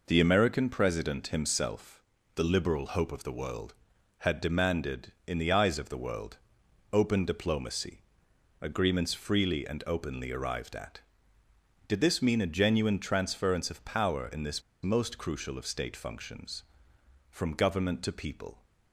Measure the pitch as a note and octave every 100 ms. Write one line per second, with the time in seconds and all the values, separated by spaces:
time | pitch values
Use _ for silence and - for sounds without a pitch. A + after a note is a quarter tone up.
0 | - E2+ E2+ F#2+ A#2 C3 B2+ - G2 E2+
1 | D#2 C#2 - D#2 D2 - B1+ G#1+ - -
2 | _ _ _ - E2+ F#2 E2+ D2+ C2+ F2+
3 | D#2+ C#2 D2 B1 C2 A#1 G#1+ - _ _
4 | _ _ F2+ D#2 E2+ F2 F#2 E2+ C#2+ C2
5 | - _ - E2+ E2 F#2+ G2+ D2+ C2 C2+
6 | B1 A1 G#1 - _ _ _ _ _ G#2+
7 | G#2 G2+ F2 - E2+ D2+ A#1+ - - -
8 | _ _ _ _ _ _ D#2+ D2+ F#2 F2+
9 | E2+ - - G#2 F#2+ D2+ - D2+ - E2+
10 | - C2 C2 B1+ C2 B1 A#1 G#1+ - -
11 | _ _ _ _ _ _ _ _ - G2+
12 | D#3+ - B2+ A#2 F#2 D#2 G#2 A2 G#2+ G2
13 | - F#2+ F#2 - G2 F2+ - - - A2
14 | G2+ C#2+ B1 D#2 D2 - _ _ F#2 A2+
15 | A#2 - - D2 - C2 - - B1+ -
16 | C2+ A1+ - - - - - _ - _
17 | _ - _ - F2 D2 G2 F#2+ F#2 F2
18 | - - D#2 - G1+ - _ _ _